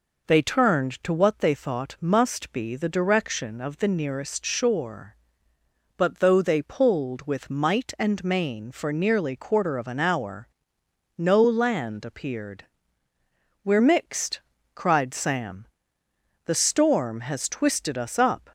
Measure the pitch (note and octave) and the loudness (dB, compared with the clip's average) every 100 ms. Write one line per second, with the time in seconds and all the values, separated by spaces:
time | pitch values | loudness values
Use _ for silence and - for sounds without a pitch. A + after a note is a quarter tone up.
0 | _ _ - D#3+ - - A#3+ D3+ C3 - | _ _ 2 2 2 2 2 2 -2 -6
1 | - E3 G3+ - E3+ C#3+ - B2 C3+ - | -6 2 2 2 -2 0 -4 -6 -8 -8
2 | E3 G#3 B3 - - C3 A2+ B2+ E3 F#3 | 0 2 2 -2 -10 -8 -8 -6 -4 -2
3 | F3+ G#3+ - - A#2 A2+ C3 D3 G#3 F3+ | 2 0 0 -8 -8 -8 -10 -4 -2 0
4 | D3 C3+ C#3 - - - B3 G3 A#2+ G2+ | -2 -4 -8 -8 -6 0 0 0 -4 -10
5 | G2 _ _ _ _ _ _ _ _ - | -16 _ _ _ _ _ _ _ _ -2
6 | F3+ - F#3 F#3 F3+ D#3 - - C4 F3 | -2 4 4 6 4 0 -2 2 4 4
7 | C3 B2+ - C3+ - C#3 D3+ G#3+ - - | -2 -6 -4 -6 -4 -2 0 0 -4 -4
8 | G#3+ G3 F3+ F#3 D#3+ A2 A2 - D3+ D3+ | -2 0 -2 -2 -2 -6 -12 -8 -4 -2
9 | G3 A3 D3+ C3 - G#3+ F3 C3 B2+ B2 | 0 0 -2 -8 0 0 2 -4 -4 -2
10 | E3+ E3 G#2 G2 A2+ _ _ _ _ _ | 0 0 -4 -12 -16 _ _ _ _ _
11 | _ - E3+ G3+ A#3 A3+ A#3+ G3+ A#2 G#2+ | _ -4 2 6 4 2 0 -2 -4 -8
12 | A#2 - D3 A#2 G#2 G2+ _ _ _ _ | -12 -10 -8 -8 -10 -14 _ _ _ _
13 | _ _ _ _ _ _ G3 G#3 B3 E4+ | _ _ _ _ _ _ 2 4 6 4
14 | _ - - - _ _ _ - F#3 D#3 | _ -8 -8 -10 _ _ _ -4 2 2
15 | C3 - D#3+ C3+ G#2+ F#2 G#2+ _ _ _ | 2 -4 -2 -2 -6 -12 -18 _ _ _
16 | _ _ _ _ - E3 - - D#4 G#3+ | _ _ _ _ -4 -2 0 2 4 2
17 | A#2+ A2+ A#2+ D#3+ - - C#4+ - - B2+ | 0 -6 -6 -6 -6 0 0 0 -6 -6
18 | A#2 - B3 - _ | -4 0 0 0 _